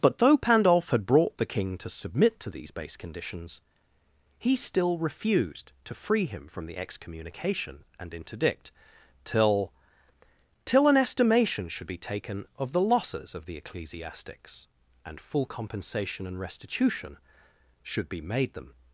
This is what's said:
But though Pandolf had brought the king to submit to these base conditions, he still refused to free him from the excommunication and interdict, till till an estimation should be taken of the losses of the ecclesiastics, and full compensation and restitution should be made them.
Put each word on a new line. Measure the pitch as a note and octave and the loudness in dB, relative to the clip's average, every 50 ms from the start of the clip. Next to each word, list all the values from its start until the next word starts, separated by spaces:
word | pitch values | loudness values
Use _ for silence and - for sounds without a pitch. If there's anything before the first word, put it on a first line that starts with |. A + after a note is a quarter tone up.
But | - C3+ - | 6 4 6
though | - A#3 C4+ D4+ | 6 6 6 6
Pandolf | C#4 - A#3+ A#3 A3 G#3 F#3 F3 F3 - - | 6 6 4 4 6 8 6 6 4 4 2
had | - A2+ G2 | 0 0 2
brought | - B2+ D3+ E3 - _ | 6 6 6 6 4 _
the | - A2+ | -4 -4
king | - - A2 F#2+ F#2+ F#2 | -2 0 -2 -2 -2 -4
to | F2+ - F2+ | -6 -8 -8
submit | - - - F#2 E2+ B2+ G3+ A#3 - _ | -8 -8 -8 -4 2 2 2 2 2 _
to | - G#2+ | -12 -10
these | - C#2+ D2 - | -10 -10 -14 -10
base | - E2+ D#2 - - | -10 -10 -10 -10 -10
conditions, | - - E2+ D#2 F2 - - - F2 E2+ E2+ - - _ _ _ _ _ _ _ _ _ _ _ _ _ _ _ _ | -10 -10 -10 -10 -10 -10 -8 -10 -10 -10 -12 -14 -18 _ _ _ _ _ _ _ _ _ _ _ _ _ _ _ _
he | - A#3+ C4+ | 0 0 2
still | B3+ - - - F#3 F3+ F3 F3 | 2 0 0 0 2 2 2 0
refused | E3 E3 D3+ - - - A3 G#3+ D#3+ G#2 D#2+ C#2+ - - - _ _ _ | 0 -2 -4 -4 -2 0 2 2 2 2 0 -6 -14 -16 -18 _ _ _
to | - A#2 | -14 -14
free | - - - G#3+ A3 F#3+ | -12 -2 0 0 0 0
him | B2+ F#2+ D#2 C#2 | -2 -4 -10 -10
from | D#2 - F#2+ E2 | -10 -10 -8 -8
the | D#2+ E2+ | -8 -6
excommunication | F2+ F#2 - - - - F2 D#2+ D#2+ D#2+ E2+ - - - F#3 G3+ - - - C2+ D2 - _ _ - | -8 -8 -8 -10 -12 -10 -10 -10 -10 -10 -12 -10 -4 -4 -4 -2 -2 -6 -8 -12 -16 -20 _ _ -12
and | - E2+ | -12 -10
interdict, | E2 E2+ - - - G#2+ D#3+ C3 - _ _ - _ _ _ _ _ - _ _ _ _ _ | -10 -10 -10 -10 -6 0 0 -2 -2 _ _ -20 _ _ _ _ _ -20 _ _ _ _ _
till | - - A2+ A2 G#2+ G#2 G2+ G2 - _ _ _ _ _ _ _ _ _ _ - _ _ _ _ _ _ _ _ | 0 4 4 4 6 4 2 0 -4 _ _ _ _ _ _ _ _ _ _ -20 _ _ _ _ _ _ _ _
till | - - C4 C#4+ | 4 6 6 8
an | D4 C#4 C4+ | 8 6 6
estimation | C4 - - - B3+ A3 A3 A#3+ - - - - F#2 E2 | 4 2 2 4 4 6 6 6 4 2 0 -4 -4 -6
should | - - F#2 | -8 -8 -6
be | - F#2 - | -8 -8 -8
taken | - - G2+ G#2 - - G2+ G2+ F#2+ _ _ - | -6 -6 -6 -6 -4 -6 -8 -8 -8 _ _ -8
of | C3+ B2+ | -8 -2
the | C#3 F3+ | 0 0
losses | F#3+ G#3+ A#3+ A#3 - - - D2+ C#2 - - | 4 4 2 2 2 -2 -6 -6 -8 -8 -12
of | E2+ E2 | -10 -10
the | F2 E2 | -10 -12
ecclesiastics, | D2 _ - - F2+ E2 D#2 - E2 E2 D#2+ - - - - D#2+ _ - - - - - _ _ _ _ _ _ _ _ | -10 _ -10 -10 -10 -10 -10 -10 -10 -10 -10 -10 -10 -12 -12 -14 _ -14 -14 -12 -12 -14 _ _ _ _ _ _ _ _
and | E2 D#2+ - | -14 -14 -14
full | - - - D3 C3+ | -12 -4 -2 -2 -2
compensation | - - - A2 G#2 - G2+ F2+ - - A2 G2+ - - - F#2+ | -2 -6 -10 -8 -6 -6 -6 -6 -4 -4 -4 -4 -4 -6 -8 -8
and | F#2 F#2 F#2 | -8 -6 -8
restitution | F#2 F2 - - - - - - - C3 - - - C#2+ C#2+ - _ _ _ _ _ _ _ _ _ _ _ _ | -8 -8 -10 -12 -12 -10 -2 0 0 0 0 -2 -10 -12 -16 -18 _ _ _ _ _ _ _ _ _ _ _ _
should | _ - - A#2 F2+ - | _ -4 -4 -4 -4 -4
be | F#2+ E2+ | -6 -8
made | D2+ F2 G#2+ C3 C3+ - _ | -6 -4 -2 -2 -2 -2 _
them. | F2 B1+ - _ _ _ _ | -14 -14 -14 _ _ _ _